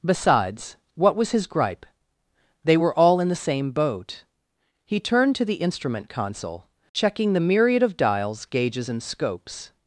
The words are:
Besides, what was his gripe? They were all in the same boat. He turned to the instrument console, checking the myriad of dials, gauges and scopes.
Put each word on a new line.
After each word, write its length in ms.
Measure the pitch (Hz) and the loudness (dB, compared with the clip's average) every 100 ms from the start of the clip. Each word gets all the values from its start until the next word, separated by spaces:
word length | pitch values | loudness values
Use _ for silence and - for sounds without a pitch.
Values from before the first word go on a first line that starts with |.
Besides, 720 | 170 180 190 127 95 110 - - _ | 0 0 4 4 2 -8 -16 -18 _
what 200 | - 196 | 2 2
was 160 | 202 233 | 2 0
his 140 | 233 185 | 0 -2
gripe? 380 | 165 110 90 - _ _ _ _ _ _ _ | -2 -2 -4 -16 _ _ _ _ _ _ _
They 120 | 156 | 2
were 220 | 160 165 165 | 4 4 4
all 220 | 170 180 | 6 6
in 100 | 180 | 0
the 60 | |
same 360 | 175 - 135 135 | -2 -2 -2 -2
boat. 520 | 131 151 98 90 - _ _ _ _ _ _ | -2 -2 -2 -10 -18 _ _ _ _ _ _
He 140 | _ 208 | _ -6
turned 380 | - 240 269 | 0 2 2
to 100 | 262 | 0
the 100 | 214 | -2
instrument 540 | 208 175 - 135 113 - | 0 -2 -2 -4 -6 -6
console, 580 | - 101 101 87 85 _ _ _ | -6 -6 -6 -10 -10 _ _ _
checking 400 | - 208 208 214 | -2 -2 0 0
the 80 | 185 | 2
myriad 420 | 170 202 240 247 | 2 2 4 4
of 140 | 240 175 | 0 2
dials, 480 | 123 101 101 107 | 0 0 -4 -8
gauges 440 | - 131 123 120 123 | -4 -2 0 -2 -6
and 140 | 117 | -6
scopes. 720 | - - 135 87 - - - _ | -8 -6 -4 -4 -12 -18 -18 _